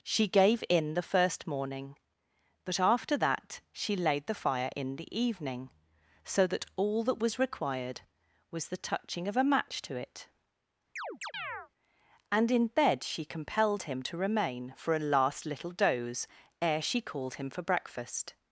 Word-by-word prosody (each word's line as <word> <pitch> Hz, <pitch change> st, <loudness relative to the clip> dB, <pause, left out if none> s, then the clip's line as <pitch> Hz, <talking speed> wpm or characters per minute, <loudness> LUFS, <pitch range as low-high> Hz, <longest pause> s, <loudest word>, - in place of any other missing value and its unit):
She 220 Hz, -1 st, +3 dB
gave 200 Hz, +4 st, +6 dB
in 155 Hz, -3 st, +3 dB
the 175 Hz, +1 st, -1 dB
first 180 Hz, -2 st, +2 dB
morning, 135 Hz, -1 st, -5 dB, 0.7 s
but 185 Hz, 0 st, 0 dB
after 240 Hz, +10 st, +4 dB
that -, -, 0 dB
she 205 Hz, -, -1 dB
laid 150 Hz, -6 st, +1 dB
the 220 Hz, -, -3 dB
fire 130 Hz, -1 st, 0 dB
in 135 Hz, -1 st, -4 dB
the 165 Hz, +7 st, -8 dB
evening, 145 Hz, -, -2 dB, 0.5 s
so 190 Hz, -1 st, +4 dB
that 185 Hz, -, -3 dB
all 210 Hz, +3 st, +1 dB
that 255 Hz, -2 st, 0 dB
was 230 Hz, +1 st, +1 dB
required 130 Hz, -, -2 dB, 0.5 s
was 165 Hz, -2 st, -5 dB
the 185 Hz, -, -7 dB
touching 175 Hz, +2 st, -3 dB
of 205 Hz, -, -3 dB
a 260 Hz, -, +5 dB
match 275 Hz, 0 st, +2 dB
to -, -, -7 dB
it. -, -, -9 dB, 2.0 s
And 225 Hz, +3 st, +4 dB
in 235 Hz, -2 st, +4 dB
bed 290 Hz, +6 st, +4 dB
she 160 Hz, -, -3 dB
compelled 205 Hz, +6 st, 0 dB
him 130 Hz, -4 st, -5 dB
to 170 Hz, -, -5 dB
remain 175 Hz, -, -1 dB
for 165 Hz, -1 st, 0 dB
a 150 Hz, -1 st, -2 dB
last 135 Hz, 0 st, +3 dB
little 155 Hz, +4 st, -6 dB
doze 120 Hz, -7 st, +1 dB, 0.3 s
ere 155 Hz, -2 st, +2 dB
she 240 Hz, +9 st, +1 dB
called 130 Hz, -, -6 dB
him 135 Hz, -1 st, -6 dB
for 180 Hz, -, -7 dB
breakfast. 165 Hz, -9 st, -2 dB
170 Hz, 160 wpm, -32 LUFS, 135-210 Hz, 2.0 s, gave